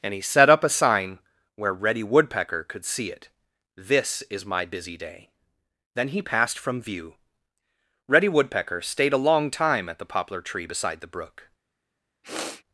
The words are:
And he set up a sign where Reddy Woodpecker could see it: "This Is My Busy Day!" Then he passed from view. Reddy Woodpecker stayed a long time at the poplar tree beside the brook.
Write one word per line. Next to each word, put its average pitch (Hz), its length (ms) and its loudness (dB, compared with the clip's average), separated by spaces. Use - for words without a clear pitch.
And 101 100 -6
he 98 80 -8
set 139 280 6
up 151 140 8
a 156 60 2
sign 98 500 0
where 104 180 -2
Reddy 107 300 -2
Woodpecker 104 600 0
could - 220 -12
see 104 260 -6
it: - 180 -18
"This 113 560 0
Is 95 160 -8
My 90 180 -2
Busy 87 320 -12
Day!" 82 340 -16
Then 127 160 -4
he 190 120 -4
passed 120 380 0
from 123 220 -4
view. 87 340 -10
Reddy 160 220 6
Woodpecker 117 520 0
stayed 139 320 0
a 135 120 2
long 151 260 2
time 127 380 -2
at 85 100 -10
the - 80 -12
poplar 92 340 -4
tree 85 260 -8
beside 82 360 -6
the 85 60 -16
brook. - 420 -14